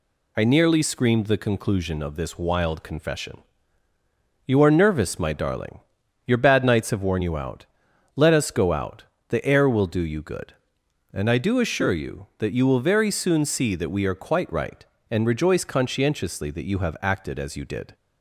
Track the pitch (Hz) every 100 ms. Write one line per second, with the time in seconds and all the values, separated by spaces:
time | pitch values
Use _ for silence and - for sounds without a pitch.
0 | _ _ _ - 113 147 165 160 151 -
1 | 120 113 104 104 - 98 - 95 82 76
2 | 73 76 80 - 85 87 85 80 - 78
3 | - 65 - - _ _ _ _ _ _
4 | _ _ _ _ - 131 147 156 208 165
5 | 90 - 80 76 76 64 50 - _ _
6 | _ _ - 120 143 135 127 117 - 104
7 | 95 92 90 76 65 - - _ _ _
8 | _ - 160 156 143 - 92 76 57 -
9 | _ _ _ 117 135 139 139 113 95 90
10 | 82 78 76 57 - _ _ _ _ _
11 | _ - 107 123 170 254 233 - 262 87
12 | 65 - 98 _ 107 123 131 127 143 214
13 | 214 - 190 160 147 - 123 87 82 98
14 | 95 92 - 165 - 80 65 - - _
15 | _ 110 113 120 180 185 - 139 127 -
16 | 139 147 87 - 76 78 78 98 90 -
17 | 95 95 - 67 71 73 67 60 50 -
18 | _ _